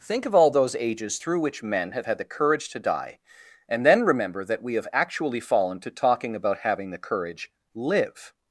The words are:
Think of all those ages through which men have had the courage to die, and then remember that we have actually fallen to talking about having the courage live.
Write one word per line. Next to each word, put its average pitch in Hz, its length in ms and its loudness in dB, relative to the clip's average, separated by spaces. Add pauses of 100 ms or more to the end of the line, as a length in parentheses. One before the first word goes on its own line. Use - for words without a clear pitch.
Think 240 240 -4
of 240 80 -2
all 165 160 10
those 131 260 2
ages 113 440 -4
through 170 240 -2
which 147 200 -4
men 95 300 -2
have 120 160 -6
had 110 140 -2
the 95 60 -8
courage 147 440 -2
to 123 100 -12
die, 78 400 -4 (480)
and 117 180 -2
then 196 180 8
remember 101 420 0
that 107 180 -4
we 120 120 -6
have 107 180 -2
actually 139 480 -2
fallen 92 400 0
to - 100 -12
talking 123 440 0
about 101 240 -2
having 98 320 -4
the 87 80 -10
courage 87 520 -6 (240)
live. 139 600 -4 (160)